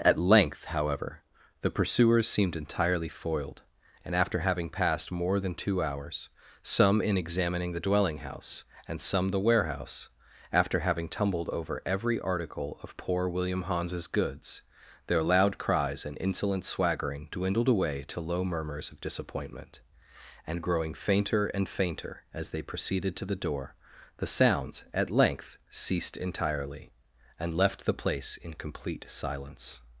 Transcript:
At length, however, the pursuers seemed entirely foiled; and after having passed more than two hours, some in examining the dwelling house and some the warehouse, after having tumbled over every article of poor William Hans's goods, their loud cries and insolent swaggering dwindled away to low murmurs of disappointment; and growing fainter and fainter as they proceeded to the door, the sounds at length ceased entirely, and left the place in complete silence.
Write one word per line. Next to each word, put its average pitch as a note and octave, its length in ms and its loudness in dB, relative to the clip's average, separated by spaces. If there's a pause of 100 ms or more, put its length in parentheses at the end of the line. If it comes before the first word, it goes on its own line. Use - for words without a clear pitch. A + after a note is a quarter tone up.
At F2+ 140 6
length, F2 480 4
however, D2+ 560 -4 (400)
the G2 80 -2
pursuers A#2 580 4
seemed F#2 280 2
entirely E2 540 0
foiled; D2+ 520 -6 (420)
and F2 120 -4
after F2+ 240 2
having F2 320 -2
passed E2+ 400 0
more F2+ 280 0
than F#2 140 -4
two F#2 300 -2
hours, C#2+ 460 -6 (340)
some G#2 400 6
in G2+ 160 0
examining F2 540 -2
the E2+ 60 -4
dwelling F#2+ 400 2
house - 440 -6 (240)
and E2+ 120 -6
some F#2+ 300 4
the F#2+ 100 0
warehouse, F#2+ 680 0 (420)
after F2 280 2
having E2 280 0
tumbled F2+ 420 0
over D#2+ 360 -4
every G#2+ 340 -2
article E2 640 -4
of - 160 -12
poor F2+ 320 0
William F2+ 340 0
Hans's F2 440 -2
goods, D#2+ 560 -2 (420)
their E2+ 160 2
loud F#2 380 4
cries D2 440 0
and D2 160 -6
insolent F#2+ 460 0
swaggering D#2 640 0
dwindled G2 400 0
away D#2+ 380 2
to - 120 -6
low E2+ 240 -2
murmurs D#2+ 480 -4
of D2+ 100 -18
disappointment; - 800 -6 (680)
and E2+ 160 -4
growing E2 320 0
fainter G2+ 520 2
and G2 220 -2
fainter - 540 -4 (100)
as E2 160 -4
they D#2+ 140 -4
proceeded F#2+ 520 -2
to - 100 -6
the G2 100 -2
door, C#2+ 400 -6 (420)
the - 100 0
sounds F#2 560 4 (120)
at G2 160 -2
length G2 480 0 (100)
ceased - 480 2
entirely, D2+ 720 -4 (500)
and E2+ 160 -2
left F#2 300 0
the G#2 80 2
place - 440 0
in E2 180 -12
complete - 520 -8
silence. - 720 -4 (200)